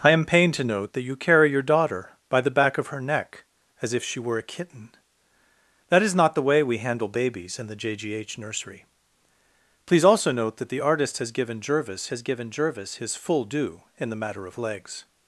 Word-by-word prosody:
I 150 - +10
am 160 0 +5
pained 175 -1 +5
to 140 - -2
note 105 -4 -3
that 130 - -4
you 130 +2 -6
carry 155 +1 +6
your 140 0 +1
daughter 150 - +1 0.2
by 130 -1 +3
the 140 - +1
back 140 0 +3
of - - -3
her 140 -2 -8
neck, 150 +4 -3 0.4
as 120 -1 -3
if 125 - -1
she - - -5
were 120 -2 -3
a - - -8
kitten. 155 -11 -12 1.0
That 180 +1 +8
is 215 -4 +1
not 160 -3 +5
the 155 - 0
way 145 +2 +4
we 120 -5 -2
handle 120 -2 -3
babies 105 -4 -4
in 120 - -9
the 110 - -11
J 110 +1 -5
G 105 +1 -8
H 110 0 -8
nursery. 110 -2 -9 1.0
Please 175 -2 +4
also 195 -4 +7
note 115 -4 -3
that - - -8
the 130 - -4
artist 145 -3 +1
has 115 - -5
given 115 -2 -4
Jervis 105 - -3
has 120 - -6
given 120 -2 -5
Jervis 115 -7 -4
his - - -5
full - - -1
due 150 +1 -5 0.2
in 130 - -5
the 110 - -7
matter 105 -3 -7
of 90 - -16
legs. 110 -5 -8
125 Hz, 220 wpm, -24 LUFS, 110-150 Hz, 1.0 s, I